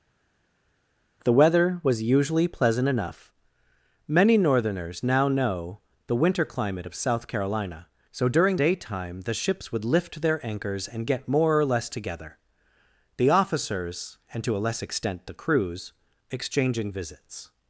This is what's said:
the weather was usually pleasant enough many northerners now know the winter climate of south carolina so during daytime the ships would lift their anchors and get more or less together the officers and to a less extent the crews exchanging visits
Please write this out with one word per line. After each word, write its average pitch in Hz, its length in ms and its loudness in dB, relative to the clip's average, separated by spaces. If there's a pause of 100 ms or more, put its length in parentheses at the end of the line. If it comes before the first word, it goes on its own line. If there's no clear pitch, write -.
(1200)
the 120 100 4
weather 170 500 6
was 120 180 2
usually 143 460 2
pleasant 127 400 0
enough 104 440 -4 (760)
many 202 320 4
northerners 107 640 2
now 131 260 2
know 104 520 -2 (260)
the 120 80 0
winter 170 300 2
climate 98 420 -4
of - 80 -14
south 117 320 -2
carolina 98 580 -4 (260)
so - 160 -2
during 175 320 2
daytime 95 640 -2
the 113 120 -4
ships - 380 -4
would 107 120 -2
lift 151 360 0
their 156 240 0
anchors 101 440 -4
and 113 180 -6
get 131 220 -2
more 156 300 4
or 151 60 2
less 123 260 0
together 98 500 -10 (760)
the 127 120 4
officers 123 880 -2 (160)
and 117 120 -6
to 110 120 0
a 104 60 -2
less 113 180 -2
extent 98 460 -6
the 87 60 -12
crews 98 600 -2 (380)
exchanging 120 600 -2
visits - 600 -12 (180)